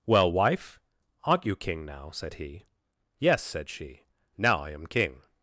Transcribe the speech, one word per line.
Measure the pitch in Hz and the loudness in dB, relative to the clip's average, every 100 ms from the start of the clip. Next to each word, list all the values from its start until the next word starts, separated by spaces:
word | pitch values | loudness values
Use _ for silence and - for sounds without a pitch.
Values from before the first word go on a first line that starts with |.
"Well, | - 107 90 | 6 6 6
wife, | 87 110 185 - - _ _ _ _ | 4 2 2 -6 -20 _ _ _ _
aren't | - 185 | 0 0
you | 113 | 0
King | 95 98 80 | -4 -4 -6
now?" | 76 71 73 | -8 -12 -12
said | - 78 | -10 -10
he. | - 73 71 _ _ _ _ _ _ | -10 -12 -12 _ _ _ _ _ _
"Yes," | 156 165 | 2 2
said | - 80 73 | -2 -8 -8
she, | - 73 64 _ _ _ - | -12 -14 -16 _ _ _ 0
"now | 117 90 | 2 2
I | 73 | -2
am | 73 82 | -10 -4
King." | 120 87 65 _ _ | 0 0 -4 _ _